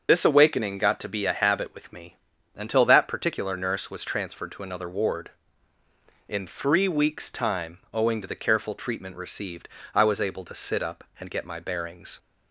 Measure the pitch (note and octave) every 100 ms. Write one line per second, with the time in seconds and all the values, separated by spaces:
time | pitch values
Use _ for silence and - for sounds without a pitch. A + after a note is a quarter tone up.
0 | - E3+ E3 C#3 D#3 - G#2 G2 G2+ G#2+
1 | G2+ G#2+ F#2+ F2 G#2 G2+ G#2 G2 - F#2
2 | E2+ _ _ _ _ - G#2+ C3+ A#2+ C#3
3 | - A2 E3+ - F#2+ F#2 F#2 G2 - F#2+
4 | - A2+ F#2 - F2 - F#2+ F2+ F2+ F#2
5 | G#2+ E2+ E2 _ _ _ _ _ _ _
6 | _ _ - G#2 F#2 - C#3 E3+ G3 D3+
7 | D3 D3+ - - A#2 F#2 E2 E2+ _ A2+
8 | A2+ A2+ F#2 - - A2 - G2+ - A#2
9 | F#2+ F2+ F2+ - G2 E2+ - - - G2+
10 | G#2+ G2+ G2+ F#2 F2 - - G#2+ E2+ E2+
11 | - _ F#2 G2 - E2+ E2+ F2+ E2+ F2+
12 | F2 - _ _ _